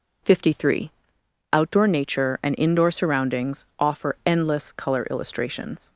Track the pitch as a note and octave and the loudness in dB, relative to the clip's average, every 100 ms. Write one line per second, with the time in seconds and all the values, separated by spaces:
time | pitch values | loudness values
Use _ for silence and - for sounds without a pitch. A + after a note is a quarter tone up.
0 | _ _ - F#3 D#3+ D3+ D3 - D#3 _ | _ _ 2 4 4 2 0 0 -6 _
1 | _ _ _ _ _ D#3 D#3+ G3 G#3 D3+ | _ _ _ _ _ 0 2 2 2 2
2 | C#3 - C3 - C#3 C#3 D#3+ E3+ E3+ - | -2 -2 -2 -2 -4 0 2 4 2 2
3 | E3+ C#3 C3 B2 C3 C#3 _ - D3+ D3 | 0 0 0 -2 -4 -6 _ -2 -2 0
4 | C#3+ - - E3+ D#3 D3 - - - C3 | -6 -2 0 2 2 -2 -4 -8 -2 -2
5 | - C3 - - B2 - - - - | -2 -6 -6 -6 -6 -6 -10 -10 -14